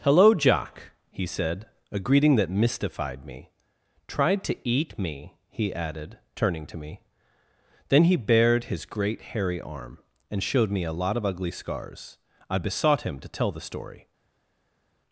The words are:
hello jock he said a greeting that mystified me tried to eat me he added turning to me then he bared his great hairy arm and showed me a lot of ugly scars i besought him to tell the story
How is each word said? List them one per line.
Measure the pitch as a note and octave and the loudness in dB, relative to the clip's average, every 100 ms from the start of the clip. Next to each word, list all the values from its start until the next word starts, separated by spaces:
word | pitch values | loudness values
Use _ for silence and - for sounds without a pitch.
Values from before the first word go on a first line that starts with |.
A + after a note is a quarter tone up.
hello | C#3+ D3+ G#3 | 4 8 8
jock | G3 C3 E2 - - - _ _ | 6 4 4 -2 -14 -20 _ _
he | - F2+ | -6 -4
said | - E2 F2 - _ _ | -2 -2 -4 -8 _ _
a | G2+ | -6
greeting | F#2+ C#3 D3+ | 2 4 6
that | B2 E2+ | 4 4
mystified | F#2+ A#2 - F#2 - C#2+ C2+ | 2 2 0 -6 -4 -6 -6
me | C#2+ C2 - _ _ _ _ _ - | -12 -14 -16 _ _ _ _ _ -10
tried | - C#3+ G3 | -2 0 0
to | - - | -2 -4
eat | A#2+ B2 D#3+ - | 0 0 -2 -4
me | F2+ C#2+ D2+ _ _ | -4 -4 -14 _ _
he | - G#2 | -4 -2
added | E2+ D#2+ D2+ D#2+ A#2 _ - | -2 -6 -6 -12 -14 _ -2
turning | G#2 E2 D#2 | 0 0 -6
to | E2 | -10
me | D2+ G2+ _ _ _ _ _ _ _ _ _ | -10 -12 _ _ _ _ _ _ _ _ _
then | C#3 | 4
he | E3+ | 6
bared | F3 G#2+ A2+ A#2 A#2+ - | 4 4 4 6 2 0
his | F2 | -6
great | - A2 G2+ A2+ - | -6 -2 -2 -4 -8
hairy | A2 F#2+ F2 | -4 -2 -2
arm | - D2 A#1+ C#2+ _ _ _ | -6 -10 -12 -16 _ _ _
and | G2 | -4
showed | - C3+ G#2+ | 0 2 2
me | G2+ | 0
a | E2 | -2
lot | E2 F2+ A2+ | -2 -2 0
of | |
ugly | G#2 F2+ F2+ | -2 -2 -4
scars | - - C#2+ G1+ - - - _ _ _ | -4 -8 -8 -8 -14 -20 -20 _ _ _
i | F#2+ | -4
besought | F2+ - D3+ D3 | -2 0 2 2
him | F#2 C#2 | -2 -8
to | - | -12
tell | - A2+ | -4 -4
the | D#2 | -4
story | - - G#1 - _ _ _ _ _ _ _ _ _ _ _ | -10 -10 -10 -16 _ _ _ _ _ _ _ _ _ _ _